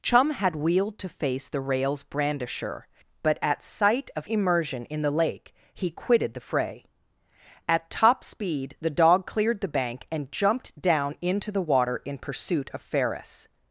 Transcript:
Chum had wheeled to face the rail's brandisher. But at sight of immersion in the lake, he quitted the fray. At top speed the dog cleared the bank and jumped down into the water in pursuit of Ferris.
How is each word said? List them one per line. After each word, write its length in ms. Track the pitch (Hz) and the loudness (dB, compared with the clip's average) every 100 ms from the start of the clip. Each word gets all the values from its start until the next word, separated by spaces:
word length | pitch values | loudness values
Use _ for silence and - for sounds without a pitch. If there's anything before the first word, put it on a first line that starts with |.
Chum 300 | - 240 302 | 4 4 4
had 240 | 285 190 | 0 -2
wheeled 420 | 160 156 175 202 214 | 0 2 2 0 -6
to 100 | 190 | -12
face 380 | - 139 131 - | -4 -2 -2 -2
the 120 | 143 | -4
rail's 420 | 135 131 135 143 | -2 0 0 -2
brandisher. 840 | - 143 147 147 123 - 107 64 - _ _ _ | -4 -2 -2 -2 -6 -6 -6 -8 -12 _ _ _
But 140 | 156 151 | -2 0
at 200 | 151 - | -2 -2
sight 480 | - - 208 247 - | -2 2 2 2 -4
of 120 | - | -10
immersion 640 | - 214 185 175 151 123 120 | -4 0 2 2 0 -6 -6
in 160 | 151 | -2
the 100 | 147 | -2
lake, 420 | 147 160 95 - _ _ | 0 0 -2 -16 _ _
he 160 | - 180 | -6 -6
quitted 440 | - - 233 120 | -6 2 2 2
the 60 | 120 | -6
fray. 460 | - 147 104 110 _ _ _ _ _ _ - - - | -4 -2 -2 -8 _ _ _ _ _ _ -20 -10 -2
At 220 | 165 _ | -2 _
top 340 | - 220 254 | 4 4 4
speed 520 | - - 190 147 135 - | -2 -2 -2 -2 -4 -4
the 100 | 160 | -2
dog 360 | 147 165 185 - | 4 6 6 2
cleared 360 | 220 220 220 | 0 0 0
the 60 | 175 | -2
bank 380 | 139 123 120 - | -2 -2 -6 -6
and 200 | 156 135 | -6 -6
jumped 480 | - 202 247 - - | 0 0 0 -6 -2
down 360 | 175 156 143 - | 2 2 0 -4
into 300 | 180 202 202 | -2 -2 -2
the 100 | 196 | 0
water 420 | 160 135 123 123 | 4 4 2 -2
in 140 | - 139 | -6 -8
pursuit 520 | - 131 - 165 131 | -4 -2 0 0 -2
of 80 | 123 | -12
Ferris. 680 | - 143 123 85 - - - _ _ | -2 0 0 -2 -8 -12 -14 _ _